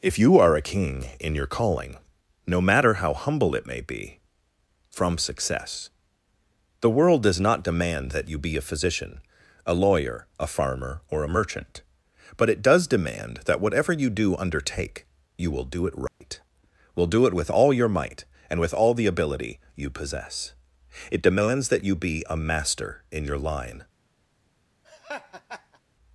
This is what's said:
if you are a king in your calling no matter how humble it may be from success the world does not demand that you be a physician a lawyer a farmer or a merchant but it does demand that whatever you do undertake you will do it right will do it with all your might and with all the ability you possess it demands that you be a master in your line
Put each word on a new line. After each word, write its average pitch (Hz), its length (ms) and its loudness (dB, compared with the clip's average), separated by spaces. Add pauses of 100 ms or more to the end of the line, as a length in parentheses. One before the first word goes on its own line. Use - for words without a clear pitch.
if 92 160 0
you 143 220 8
are 85 160 8
a 76 80 -2
king 69 460 -4 (120)
in 78 160 -4
your 69 120 -2
calling 76 500 -4 (500)
no 90 140 0
matter 110 340 4
how 90 180 0
humble 127 400 0
it 60 140 -4
may 62 140 -8
be - 400 -12 (720)
from 87 240 0
success - 720 -6 (920)
the 117 100 4
world 147 320 4
does 92 200 2
not 101 240 2
demand 82 480 -2
that 71 160 -4
you 78 100 -6
be 78 160 -4
a 73 60 -2
physician - 580 -4 (480)
a 90 60 0
lawyer 85 560 2 (100)
a 71 80 -4
farmer 65 540 -4 (100)
or 76 140 -2
a 76 40 -6
merchant - 520 -4 (560)
but 113 120 4
it 107 140 0
does 160 240 6
demand 58 580 -2
that 73 140 2
whatever 127 320 0
you 143 180 0
do 98 280 2
undertake - 680 -6 (320)
you 85 140 -2
will 64 140 -4
do 85 200 -4
it - 140 -6
right - 400 -10 (560)
will 87 160 2
do 117 160 6
it 98 60 2
with 82 180 -2
all 135 220 6
your 120 160 2
might 80 340 -4 (260)
and 85 120 -2
with 82 120 0
all 117 200 4
the 117 140 2
ability 73 520 -2 (160)
you 71 140 -8
possess - 640 -10 (580)
it - 160 0
demands 107 400 2
that - 160 0
you 98 140 0
be 82 320 -4
a 80 80 -4
master 78 760 -6
in 78 140 -8
your 71 140 -6
line 69 440 -8 (2250)